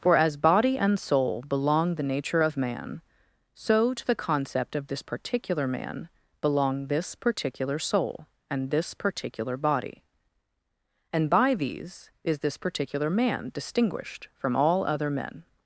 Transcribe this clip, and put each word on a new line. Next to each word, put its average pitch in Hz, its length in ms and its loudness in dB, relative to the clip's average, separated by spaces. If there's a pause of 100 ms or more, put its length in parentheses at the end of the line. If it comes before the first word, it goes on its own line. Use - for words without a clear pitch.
For 180 160 6
as 156 180 4
body 196 440 4
and 196 200 4
soul 127 480 0
belong 147 460 2
the 151 100 -2
nature 139 380 0
of 156 140 2
man, 123 460 -4 (520)
so 226 400 2
to - 140 -6
the 233 80 2
concept 139 580 -2
of 143 140 -4
this 139 140 -6
particular 156 680 -4
man 131 400 -6 (320)
belong 139 480 0
this 147 280 -2
particular 143 640 -2
soul - 480 -2 (240)
and 135 220 -2
this 151 220 0
particular 127 640 -4
body; 143 460 -2 (1080)
and 160 180 0
by 240 240 4
these 156 580 -6 (120)
is 156 160 -2
this 147 160 -2
particular 147 540 -4
man 196 440 0
distinguished - 800 -2
from 127 200 -2
all 165 300 2
other 147 240 0
men. 143 360 -6 (200)